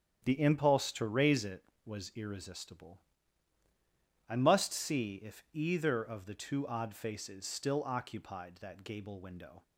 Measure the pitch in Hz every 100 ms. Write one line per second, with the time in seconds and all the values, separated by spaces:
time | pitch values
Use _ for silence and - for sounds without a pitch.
0 | _ _ - 139 147 151 147 135 - -
1 | 113 117 147 139 101 95 _ _ - 104
2 | 92 113 107 98 92 90 - 85 82 98
3 | _ _ _ _ _ _ _ _ _ _
4 | _ _ - 117 135 196 - - - 147
5 | 107 98 104 - _ 156 156 175 151 120
6 | 110 110 92 101 - 139 139 117 113 104
7 | 113 104 - 98 - - 139 143 131 123
8 | - 110 - 95 87 87 101 87 95 104
9 | 101 98 92 90 80 - _